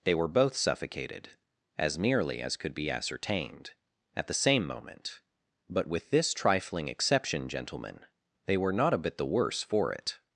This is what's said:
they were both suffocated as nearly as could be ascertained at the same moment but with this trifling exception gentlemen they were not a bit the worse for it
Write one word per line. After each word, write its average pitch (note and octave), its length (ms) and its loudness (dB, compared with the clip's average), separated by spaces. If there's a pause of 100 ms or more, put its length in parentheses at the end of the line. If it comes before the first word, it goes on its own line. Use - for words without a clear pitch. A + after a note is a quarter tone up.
they F2+ 120 4
were E2 120 2
both C3 280 4
suffocated - 720 -4 (480)
as D2+ 200 0
nearly E2+ 440 2
as B1+ 160 -4
could D#2 160 -6
be D2+ 160 -2
ascertained C2+ 800 -4 (440)
at - 120 -2
the - 60 -4
same C3+ 320 4
moment - 560 -10 (480)
but F#2 180 0
with E2 220 -4
this D#3+ 240 2
trifling F#2 540 2
exception C#2+ 600 0
gentlemen A#1+ 540 -8 (440)
they G2 120 2
were F#2 160 2
not C#3 200 2
a A#2 40 2
bit D#2+ 200 -2
the C#2 80 0
worse F#2 380 0
for E2+ 300 2
it - 260 -8 (160)